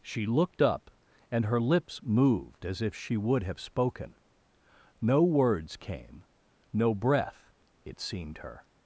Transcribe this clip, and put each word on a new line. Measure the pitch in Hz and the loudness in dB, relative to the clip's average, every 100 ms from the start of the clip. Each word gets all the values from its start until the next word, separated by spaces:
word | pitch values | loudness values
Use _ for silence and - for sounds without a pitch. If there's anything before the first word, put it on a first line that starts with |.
She | - 117 | -8 -6
looked | 104 127 175 - | 0 2 0 2
up | 139 82 - _ _ _ _ | 2 2 -8 _ _ _ _
and | 120 | -2
her | 104 120 | 2 2
lips | 117 170 - - | 4 2 0 -12
moved | - 110 139 107 - - | 0 4 4 2 -2 -10
as | 87 95 | -8 -4
if | 110 | -4
she | - - 113 | -6 -4 -2
would | 107 131 | 0 0
have | 90 85 | -2 -8
spoken. | - - 123 - - - _ _ _ _ _ _ _ _ | -8 -2 -2 -4 -16 -16 _ _ _ _ _ _ _ _
No | 113 139 | 2 4
words | 175 151 127 92 80 - | 4 4 4 2 -4 -14
came, | - 73 58 69 - _ _ _ _ | -10 -10 -12 -20 -20 _ _ _ _
no | 107 117 | 0 0
breath, | 104 123 139 - - _ _ _ _ | 2 2 2 0 -10 _ _ _ _
it | - - | -18 -12
seemed | - 95 78 76 | -10 -8 -10 -12
her. | 64 57 _ _ | -14 -16 _ _